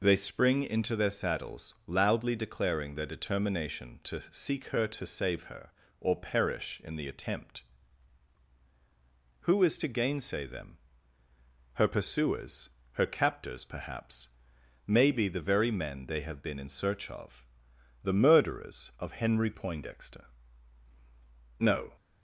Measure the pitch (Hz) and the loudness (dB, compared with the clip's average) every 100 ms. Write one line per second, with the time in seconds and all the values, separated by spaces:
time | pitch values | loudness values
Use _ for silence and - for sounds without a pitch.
0 | 101 98 - - 127 135 139 110 110 110 | 6 4 2 2 4 4 0 -2 0 2
1 | 104 - 92 78 60 58 - - - 90 | 2 2 -2 -2 -4 -8 -10 -10 -2 2
2 | 101 113 120 113 107 - 98 80 71 73 | 4 4 2 -2 -4 -2 0 0 -4 -6
3 | 76 78 - 101 104 92 76 - 62 - | -6 -6 -2 0 0 0 -4 -8 -12 -10
4 | - 78 - - - 139 - 120 110 - | -8 -8 -8 -6 -2 -4 -2 -2 -2 -4
5 | - - 95 85 - - - _ _ _ | -6 -2 0 -2 -6 -16 -16 _ _ _
6 | 92 90 - 120 92 60 - - - 78 | 0 0 0 0 2 -2 -8 -10 -8 -6
7 | 69 - - 95 - - _ - _ _ | -6 -6 -6 -6 -8 -18 _ -20 _ _
8 | _ _ _ _ _ _ _ _ _ _ | _ _ _ _ _ _ _ _ _ _
9 | _ _ _ _ - 202 175 - 147 120 | _ _ _ _ 2 4 4 4 -2 0
10 | 127 143 - 76 67 60 50 - _ _ | 0 -2 -4 -4 -4 -8 -12 -18 _ _
11 | _ _ _ _ _ _ _ - 107 107 | _ _ _ _ _ _ _ 2 2 4
12 | - - 151 65 57 - - _ _ - | 0 0 0 0 -4 -8 -10 _ _ 0
13 | 95 - 143 - 71 62 - 73 - 62 | 0 2 0 0 -10 -10 -10 -10 -8 -12
14 | - - - _ - - - _ - 110 | -8 -10 -10 _ -20 -20 -20 _ 2 6
15 | 143 127 101 87 80 101 117 104 76 67 | 6 4 0 0 2 2 2 0 -2 -6
16 | 65 78 78 73 78 69 69 - 98 101 | -4 -4 -4 -6 -6 -6 -6 -2 -2 -2
17 | - 50 50 - - - - - - - | -8 -10 -12 -20 -20 -20 -20 -20 -20 -8
18 | 98 95 131 160 87 58 - - - - | 0 4 8 8 6 -6 -8 -10 -10 -8
19 | 90 - 113 110 113 - 95 80 60 - | -8 -2 0 2 0 -2 -6 -6 -8 -10
20 | - - - - - - - - - - | -12 -14 -20 -20 -20 -20 -20 -20 -20 -20
21 | - - - - - - 113 85 - - | -20 -20 -20 -20 -20 0 2 2 -2 -16
22 | _ _ | _ _